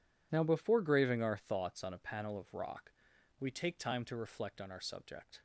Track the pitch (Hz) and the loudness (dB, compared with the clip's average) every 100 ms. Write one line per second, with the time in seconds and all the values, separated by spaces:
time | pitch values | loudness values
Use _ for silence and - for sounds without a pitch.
0 | _ _ _ 156 160 160 - 226 160 143 | _ _ _ 2 4 4 4 2 6 6
1 | 131 120 113 104 - 98 90 - 95 90 | 6 4 2 0 -2 -2 -2 -4 -8 -8
2 | - 107 107 104 87 92 - - - _ | -8 -6 -4 -6 -8 -8 -6 -8 -16 _
3 | _ _ _ _ 135 - 175 - 123 123 | _ _ _ _ -6 -2 -4 -2 -4 -2
4 | 117 120 110 - 101 - 95 92 - 92 | -4 -6 -8 -6 -6 -6 -10 -8 -10 -10
5 | - - - - | -12 -14 -14 -20